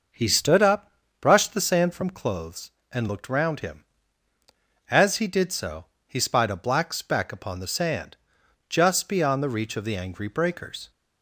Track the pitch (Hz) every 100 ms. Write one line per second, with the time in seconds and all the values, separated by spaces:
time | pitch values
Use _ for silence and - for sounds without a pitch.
0 | _ _ 113 - - 185 143 104 _ _
1 | _ _ 135 208 - - - 175 175 -
2 | 185 - 123 90 82 90 - _ _ 123
3 | 110 101 - 135 165 147 82 76 _ _
4 | _ _ _ _ _ _ _ _ _ 131
5 | 196 - 214 190 180 - 85 78 - _
6 | _ 127 - 127 110 95 123 139 - -
7 | - 135 92 107 104 90 92 - 170 117
8 | 76 _ _ _ _ _ _ - 180 180
9 | - 196 147 135 143 110 110 113 107 98
10 | 92 90 104 - 175 170 - - - _
11 | _ _